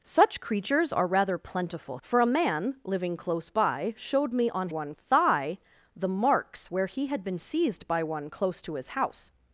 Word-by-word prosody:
Such 390 +6 +5
creatures 275 - +1
are - - +2
rather 190 0 +2
plentiful 170 -6 -6
for 245 - +3
a 240 - +6
man 275 -1 +1
living 180 -2 -2
close 165 -1 -4
by 220 0 +1
showed 275 +2 0
me 240 -1 +2
on 185 -3 -3
one 155 -2 -6
thigh 190 - +3 0.4
the 190 - -2
marks 205 +9 +1
where 190 +1 +1
he 270 +9 -4
had 280 -9 -4
been 185 -2 -4
seized 285 - 0
by 165 -1 0
one 155 -2 -5
close 185 +1 -2
to 160 - -7
his 130 - -4
house. - - -2
190 Hz, 185 wpm, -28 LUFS, 170-250 Hz, 0.4 s, a